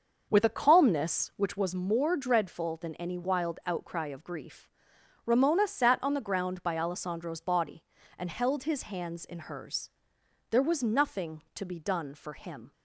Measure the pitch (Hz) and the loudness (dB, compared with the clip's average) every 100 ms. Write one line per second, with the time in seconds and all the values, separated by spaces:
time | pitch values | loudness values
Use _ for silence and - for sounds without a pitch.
0 | _ _ _ 208 214 - - 349 277 156 | _ _ _ 4 4 2 8 8 8 4
1 | 165 - - - 196 - 190 180 185 226 | 0 -4 -6 -2 -4 0 -2 -2 0 2
2 | 302 349 247 233 185 - 165 165 165 - | 2 0 2 2 2 -4 -4 -4 -6 -6
3 | 170 180 175 185 170 160 - 170 - 175 | -6 -4 -2 0 0 -4 -4 -4 -4 -6
4 | 151 139 - 170 151 - _ _ _ _ | -6 -8 -8 -8 -8 -18 _ _ _ _
5 | _ _ - 240 269 339 403 - 240 254 | _ _ 0 4 4 4 0 2 2 2
6 | 277 285 202 185 185 185 175 165 170 175 | 0 -2 -2 -2 -2 -4 -4 -2 -2 -4
7 | 185 170 165 165 - 175 165 - _ _ | -6 -6 -6 -6 0 0 0 -8 _ _
8 | - - 180 - 247 285 311 294 - 185 | -20 -8 -8 -2 -2 0 -2 -4 -4 -6
9 | 170 170 - 170 - 139 107 - - _ | -6 -8 -10 -12 -8 -10 -8 -8 -10 _
10 | _ _ _ _ _ 233 277 330 226 233 | _ _ _ _ _ 2 2 0 0 2
11 | 294 - 165 160 _ - 185 170 156 185 | 0 -2 -6 -10 _ -10 -8 -4 -2 -2
12 | 147 143 - 147 185 139 127 _ | -4 -10 -12 -10 -12 -12 -14 _